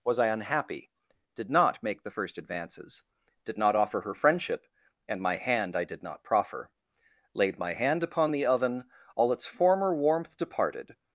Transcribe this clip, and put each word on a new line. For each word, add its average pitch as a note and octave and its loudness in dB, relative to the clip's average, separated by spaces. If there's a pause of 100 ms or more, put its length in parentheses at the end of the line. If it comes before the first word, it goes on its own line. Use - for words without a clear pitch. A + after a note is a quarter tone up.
was A#2+ 2
I A#2 4
unhappy, A2 -2 (460)
Did G#2+ -8
not D3+ 2
make G#2+ -4
the G2+ -8
first G2 -6
advances, - -8 (420)
Did - -6
not G#2+ 4
offer G#2 2
her G2+ -6
friendship, D3+ 2 (420)
And G2+ -4
my F2+ 0
hand G#2 -2
I F2 0
did E2 -10
not E2 -12
proffer; - 0 (640)
Laid F#2+ 2
my F2 -4
hand C#3+ 0
upon D#3 0
the C#3+ -2
oven, B2 0 (300)
All A#2+ 2
its - -2
former F#3 2
warmth D#3 0
departed! - -4 (180)